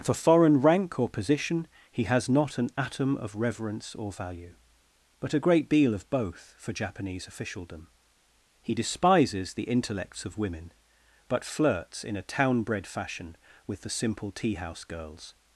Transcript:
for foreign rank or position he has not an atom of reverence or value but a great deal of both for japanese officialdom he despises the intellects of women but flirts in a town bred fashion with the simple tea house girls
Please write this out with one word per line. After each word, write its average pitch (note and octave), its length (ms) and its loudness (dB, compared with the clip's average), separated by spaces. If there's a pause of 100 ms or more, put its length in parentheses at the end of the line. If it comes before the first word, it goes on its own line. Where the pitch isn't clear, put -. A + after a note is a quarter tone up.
for B2 120 0
foreign D#3+ 460 8
rank E3+ 380 4
or A#2+ 80 2
position E3 600 0 (240)
he A#2 140 -2
has B2 220 2
not C#3 300 2
an A#2+ 180 0
atom C#3 420 -2
of G#2 180 -8
reverence A2 580 -4
or G#2 180 -8
value F2+ 440 -12 (640)
but B2+ 160 -4
a D3+ 40 4
great E3 300 4
deal D3 240 6
of F#2+ 160 -6
both A2 480 -4
for - 160 -8
japanese F#2+ 540 -6
officialdom F2 600 -12 (760)
he A#2 100 -2
despises A2+ 800 2
the - 100 -6
intellects A#2 600 -2
of G2 140 -10
women F2 340 -6 (540)
but B2 180 -2
flirts - 580 -2
in G#2 120 -6
a F#2+ 80 -6
town B2+ 400 0
bred G2+ 240 -4
fashion F2+ 500 -10 (300)
with G#2 140 -8
the G#2+ 80 -12
simple G#2+ 420 -4
tea G#2+ 240 -4
house F2 280 -10
girls D#2+ 520 -14 (200)